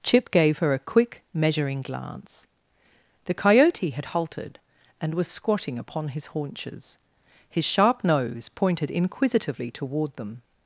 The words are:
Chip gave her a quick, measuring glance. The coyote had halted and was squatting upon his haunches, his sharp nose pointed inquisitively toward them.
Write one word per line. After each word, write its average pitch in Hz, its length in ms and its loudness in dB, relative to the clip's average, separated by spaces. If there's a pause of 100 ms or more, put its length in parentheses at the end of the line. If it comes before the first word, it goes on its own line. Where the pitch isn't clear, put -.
Chip - 280 4
gave 156 280 4
her 147 140 2
a 131 60 0
quick, - 440 0 (100)
measuring 151 480 0
glance. - 680 -10 (760)
The 180 80 -2
coyote 214 580 4
had 123 140 -8
halted - 540 -6 (400)
and 156 140 -2
was 170 140 -2
squatting - 500 -2
upon 151 320 -6
his 139 180 -8
haunches, - 720 -8 (520)
his 160 160 -2
sharp 220 380 2
nose 127 460 0
pointed 175 400 0
inquisitively 175 840 0
toward 147 440 -4
them. 117 260 -12 (240)